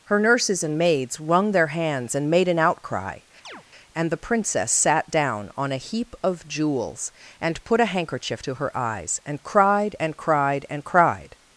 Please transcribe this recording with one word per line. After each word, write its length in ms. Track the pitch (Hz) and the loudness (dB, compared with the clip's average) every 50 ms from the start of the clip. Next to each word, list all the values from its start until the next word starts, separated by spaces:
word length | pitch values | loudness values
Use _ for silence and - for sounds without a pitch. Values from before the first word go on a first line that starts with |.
| _ | _
Her 140 | - 208 208 | 0 2 2
nurses 440 | 214 220 240 247 - - 196 170 - | 6 4 4 4 4 0 0 -2 -2
and 140 | 156 151 | -2 0
maids 420 | 156 170 175 160 135 127 120 - - | 2 4 4 4 2 0 -6 -8 -10
wrung 320 | 156 156 170 180 202 214 | 0 2 2 4 4 4
their 160 | 196 180 160 | 4 2 2
hands 480 | 147 147 170 165 156 147 131 123 113 - | 2 0 -2 -2 -2 -2 -2 -4 -4 -2
and 140 | 139 147 147 | -2 0 4
made 180 | 170 180 185 | 4 4 4
an 120 | 180 170 165 | 4 4 4
outcry, 600 | 160 - - - - - 123 95 95 98 - - _ _ - - - - - - - _ - - - _ _ | 4 2 2 0 -6 -6 -6 -6 -6 -6 -10 -12 _ _ -20 -20 -20 -20 -20 -20 -20 _ -20 -20 -20 _ _
and 160 | 160 165 165 | -4 -2 -2
the 80 | 165 | -2
Princess 540 | 156 - - 233 233 202 - - - 95 - | -4 -2 -2 -2 -2 -2 -2 -2 -2 0 0
sat 380 | - - - 170 147 160 - - | 0 2 4 4 4 2 0 0
down 420 | - 160 147 135 113 104 101 92 - | 0 0 2 2 -2 -4 -6 -8 -6
on 160 | - 139 139 | -6 -4 -4
a 60 | 135 | -4
heap 380 | 131 - - - 226 240 - - - - | -6 -6 -6 -6 -6 -6 -6 -8 -4 -2
of 220 | 190 180 165 - | -2 -2 -4 -10
jewels, 640 | 151 147 147 156 151 143 123 104 82 - - - - _ - - - - _ | -10 -4 -2 -2 0 0 -2 -4 -6 -8 -10 -12 -12 _ -16 -20 -20 -12 _
and 240 | - 165 165 - _ | -4 -4 -4 -6 _
put 160 | - 226 226 | 0 2 2
a 60 | 240 | 2
handkerchief 580 | 202 180 190 165 - - 123 - - 120 - | 0 0 -4 -4 -4 -6 -8 -6 -8 -8 -6
to 120 | - 139 131 | -6 -8 -6
her 200 | 120 147 - - | -4 -6 -4 -4
eyes, 460 | 127 123 113 110 98 85 90 - - _ | -4 -4 -4 -4 -6 -6 -8 -8 -8 _
and 160 | 147 147 139 | -10 -10 -10
cried 540 | _ - - 208 196 196 202 202 208 214 - - | _ 0 2 4 4 4 4 2 0 -2 -4 -4
and 180 | 160 160 151 | -4 -4 -4
cried 500 | - - 165 156 147 139 139 143 139 - - | -4 0 2 2 2 2 2 0 -2 -4 -6
and 160 | 143 147 147 | -10 -10 -8
cried. 540 | - - 180 170 147 104 90 71 67 - _ _ _ _ | 2 4 4 6 4 2 -2 -10 -18 -20 _ _ _ _